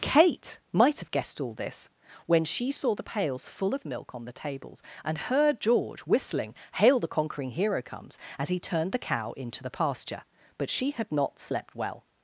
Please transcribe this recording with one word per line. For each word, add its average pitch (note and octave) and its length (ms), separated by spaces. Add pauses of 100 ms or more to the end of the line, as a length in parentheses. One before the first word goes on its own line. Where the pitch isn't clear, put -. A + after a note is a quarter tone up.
Kate - 560 (140)
might B3 300
have - 120
guessed - 300
all A#2+ 120
this - 360 (360)
when E3 200
she B3+ 260
saw A#3 240
the - 80
pails D3 440
full G3 280
of - 80
milk B2 320
on A#2+ 100
the B2 60
tables, - 500 (220)
and D#3 140
heard D4 420
George D3+ 420
whistling C#3 520 (220)
"Hail A#3+ 240
the - 80
Conquering D3+ 440
Hero E3+ 300
Comes," - 360 (200)
as D3 120
he F3+ 100
turned F3 320
the B3 60
cow A#2 360
into B2 280
the C3 80
pasture; - 540 (340)
but E3+ 120
she C#4 220
had - 200
not C#3+ 280
slept - 360
well. A2 280 (200)